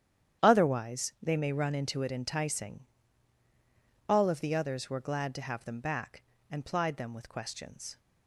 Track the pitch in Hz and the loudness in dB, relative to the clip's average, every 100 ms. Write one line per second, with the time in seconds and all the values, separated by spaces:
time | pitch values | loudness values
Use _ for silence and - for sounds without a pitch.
0 | _ _ _ _ 202 226 156 123 113 127 | _ _ _ _ 8 8 6 2 -4 -6
1 | - _ 160 156 143 143 147 143 139 139 | -6 _ -2 0 0 0 0 0 -2 -2
2 | 131 127 123 156 156 - 104 - - _ | -2 -2 -4 -2 -2 -4 -6 -12 -20 _
3 | _ _ _ _ _ _ _ _ _ _ | _ _ _ _ _ _ _ _ _ _
4 | - 208 196 156 151 156 143 131 - 131 | 2 4 4 2 0 0 0 -4 -4 -4
5 | 143 143 143 131 127 120 - 117 143 139 | -2 -2 -2 -4 -6 -6 -6 -6 -4 -4
6 | 107 - _ _ _ 147 - 180 165 147 | -6 -18 _ _ _ -8 -2 0 0 -2
7 | 117 117 - 123 110 - - - - - | -8 -8 -10 -8 -8 -10 -12 -12 -14 -14
8 | _ _ | _ _